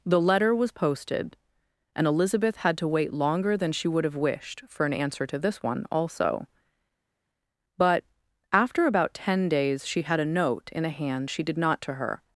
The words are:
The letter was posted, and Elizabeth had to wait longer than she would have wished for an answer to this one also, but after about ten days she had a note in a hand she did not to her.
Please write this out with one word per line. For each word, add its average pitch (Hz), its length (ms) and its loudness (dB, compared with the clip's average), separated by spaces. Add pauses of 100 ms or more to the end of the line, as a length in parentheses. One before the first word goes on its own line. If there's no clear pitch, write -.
The 175 160 4
letter 196 340 4
was 233 160 0
posted, - 680 -4 (580)
and 156 120 2
Elizabeth 196 500 2
had 165 220 2
to 165 80 -2
wait 156 260 0
longer 170 420 0
than 180 160 -2
she - 160 -4
would 165 160 0
have 147 120 -2
wished - 520 -4
for - 200 -2
an 143 60 0
answer 139 340 -4
to 139 100 -6
this 185 240 -2
one 117 300 -4
also, - 560 -2 (1300)
but 180 240 4 (500)
after 254 320 4
about 196 300 2
ten 190 340 0
days 139 380 0
she 170 160 -2
had 160 160 0
a 151 80 0
note 160 460 0
in 160 120 -2
a 165 60 -4
hand 135 400 -4
she - 160 -6
did 156 120 -4
not 165 260 0
to 135 140 -8
her. 123 260 -6 (160)